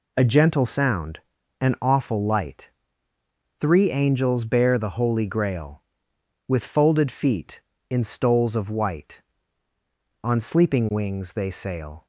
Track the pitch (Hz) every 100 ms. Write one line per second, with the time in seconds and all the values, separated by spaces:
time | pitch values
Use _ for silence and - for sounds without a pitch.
0 | _ - 123 143 160 151 127 - 139 95
1 | 78 78 _ _ _ _ 131 - 123 135
2 | - 107 104 107 76 - - _ _ _
3 | _ _ _ _ _ _ 147 175 196 139
4 | 139 131 131 123 113 123 123 123 104 98
5 | 120 113 104 110 101 90 73 71 _ _
6 | _ _ _ _ - 127 - 151 151 156
7 | 143 - 139 98 - - _ _ _ 127
8 | 113 - 123 120 120 110 98 110 104 80
9 | - - _ _ _ _ _ _ _ _
10 | _ _ 117 120 - 170 170 135 110 104
11 | 101 98 92 - 95 - 98 85 76 76